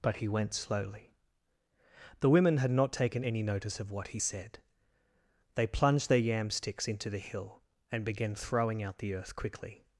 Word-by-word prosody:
But 110 - 0
he 110 - -3
went 105 0 -1
slowly. 105 +2 -4 1.1
The 135 - +6
women 170 -1 +8
had 130 -1 +2
not 130 +1 +4
taken 120 0 0
any 115 -3 -1
notice 105 0 -3
of 105 -1 -7
what 100 -2 -7
he - - -8
said. - - -3 1.0
They 115 -1 +2
plunged 140 0 +3
their 125 - +8
yam 110 -2 +1
sticks 105 +1 -2
into 110 0 -4
the 100 -1 -5
hill, 95 - -10 0.3
and 115 -2 -3
began 110 -1 -3
throwing 110 -1 0
out 95 -1 -8
the 100 -2 -5
earth 95 - -10
quickly. - - -9
110 Hz, 180 wpm, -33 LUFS, 105-120 Hz, 1.1 s, women